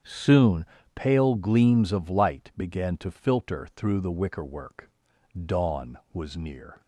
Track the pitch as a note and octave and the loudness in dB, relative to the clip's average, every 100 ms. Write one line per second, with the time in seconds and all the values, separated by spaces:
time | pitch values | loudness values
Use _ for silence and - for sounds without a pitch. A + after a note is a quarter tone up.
0 | - - - C#3+ A#2+ E2 D#2+ _ _ - | -18 -4 4 6 6 4 -4 _ _ -6
1 | C3 C3+ C3+ A2+ G2+ A2+ A#2+ A#2+ F#2+ G2 | 0 2 2 0 2 4 6 4 2 0
2 | E2 G2 G2 C#2 - - F#2 F#2 F2+ F2 | -2 2 2 0 -14 -10 -6 -4 -4 -4
3 | F#2+ - - B2+ - D#2 - - G#2+ G2+ | -8 -4 -2 -2 -2 -10 -10 -6 -2 -2
4 | F#2 E2+ F#2+ - D2 C#2+ C2 - - _ | -2 -2 -4 -4 -10 -12 -14 -18 -20 _
5 | _ _ _ F#2 E2 F2+ F2 D2 A#1+ A#1+ | _ _ _ -12 -4 -2 -2 -4 -8 -16
6 | _ F#2 D2+ E2 D#2+ C2+ A1+ - | _ -10 -8 -8 -10 -12 -18 -20